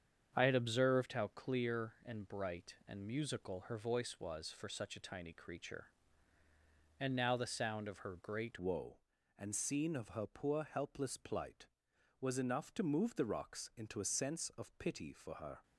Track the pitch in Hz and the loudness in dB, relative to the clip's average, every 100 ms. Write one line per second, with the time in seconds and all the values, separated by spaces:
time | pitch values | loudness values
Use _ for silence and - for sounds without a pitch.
0 | _ _ _ - 131 131 120 113 131 131 | _ _ _ 4 6 6 4 4 6 6
1 | 123 123 104 - - 127 120 117 110 - | 4 -2 -2 -4 -2 0 2 0 -4 -8
2 | - 110 98 101 95 87 - - - 104 | -8 -8 -6 -2 -2 -2 -8 -18 -12 -8
3 | 101 127 147 123 - 110 - 113 113 120 | -4 -2 -2 -4 -4 -6 -4 -4 2 2
4 | 120 - 87 80 - - 104 - 104 104 | 0 -6 -6 -4 -6 -10 -10 -4 -6 -6
5 | - 95 85 - - 85 - - - _ | -8 -8 -8 -10 -10 -10 -8 -10 -10 _
6 | _ _ _ _ _ _ _ _ _ _ | _ _ _ _ _ _ _ _ _ _
7 | 135 127 123 123 120 - 113 107 104 95 | 0 4 4 4 2 0 0 0 -4 -4
8 | 101 90 - 107 117 - 90 82 62 - | -6 -6 -4 -2 -2 0 2 2 -2 -12
9 | _ _ _ - 101 104 - 143 160 147 | _ _ _ -10 -4 -2 2 2 2 0
10 | 104 117 104 - 143 147 151 135 147 - | -2 -4 -4 0 2 2 0 -2 -2 -2
11 | 135 - - 98 71 - - _ _ _ | -4 -4 -2 -2 -2 -8 -20 _ _ _
12 | _ _ 131 127 127 127 - - 175 147 | _ _ 0 2 2 2 0 0 4 4
13 | 233 - 117 82 - - - - 110 110 | 4 2 2 2 -2 -8 -10 -10 -6 -2
14 | 95 - 139 165 - - - _ 175 - | 0 0 0 -2 -6 -6 -10 _ -4 -2
15 | 76 - - 80 76 67 _ | -8 -8 -10 -8 -8 -10 _